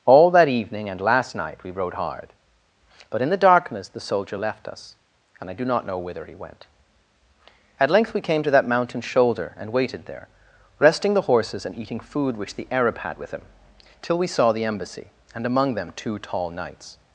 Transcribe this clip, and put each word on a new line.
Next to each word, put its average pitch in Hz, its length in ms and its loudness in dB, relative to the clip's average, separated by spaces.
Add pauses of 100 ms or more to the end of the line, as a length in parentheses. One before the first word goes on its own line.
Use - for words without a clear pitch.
All 156 260 10
that 175 160 8
evening 107 420 -2
and 92 100 -6
last 117 360 0
night 80 280 -8
we 95 60 -10
rode 90 240 -4
hard, 82 400 -8 (760)
but 107 100 -2
in 131 80 0
the 190 160 0
darkness 170 420 4
the - 120 -16
soldier 101 360 -4
left 104 320 -6
us, - 300 -16 (460)
and 92 80 -12
I 95 40 -10
do 123 120 -6
not 123 200 -2
know 95 120 -4
whither 87 260 -8
he 78 120 -16
went. 87 320 -16 (1120)
At 139 100 2
length 220 240 2
we 202 80 -4
came 156 220 0
to 147 80 0
that 131 160 4
mountain 123 340 -2
shoulder 113 580 0
and 107 120 -10
waited 117 340 -4
there, 69 220 -16 (500)
resting 165 380 4
the 190 120 0
horses 110 380 0
and 101 100 -8
eating 113 240 -10
food 135 380 -4
which 101 160 -10
the - 160 -10
Arab 123 300 0
had 76 200 -8
with 73 140 -12
him, - 120 -10 (580)
till 170 160 -2
we 180 100 0
saw 120 240 4
the 110 140 -2
embassy, 101 460 -8 (220)
and 117 120 -8
among 131 300 0
them 85 200 -8
two 104 240 -6
tall 90 300 -6
knights. 85 480 -12 (160)